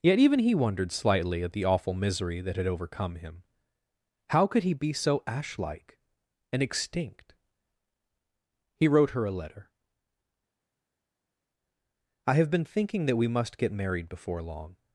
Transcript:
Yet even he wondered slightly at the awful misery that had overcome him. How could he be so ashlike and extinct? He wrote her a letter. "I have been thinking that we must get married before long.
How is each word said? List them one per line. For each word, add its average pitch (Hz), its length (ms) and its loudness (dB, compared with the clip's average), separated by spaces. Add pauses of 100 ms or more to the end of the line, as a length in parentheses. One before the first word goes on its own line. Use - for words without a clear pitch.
Yet 190 140 6
even 277 220 6
he 233 160 2
wondered 98 360 0
slightly 87 520 2
at 87 100 -6
the 104 100 -2
awful 92 300 2
misery 92 480 -2
that 92 140 -6
had 92 120 -2
overcome 87 480 -6
him. 82 280 -14 (840)
How 180 180 4
could 220 160 0
he 180 100 0
be 151 200 -2
so 143 340 0
ashlike 107 720 -8 (520)
and 131 120 0
extinct? - 720 -8 (1400)
He 160 120 4
wrote 147 240 6
her 120 140 -2
a 95 140 -4
letter. 85 300 -14 (2500)
"I 131 80 2
have 156 160 4
been 170 140 0
thinking 202 420 -2
that 123 100 2
we 117 100 2
must 117 320 -2
get 117 140 0
married 92 360 -4
before 87 320 -8
long. 80 360 -12 (180)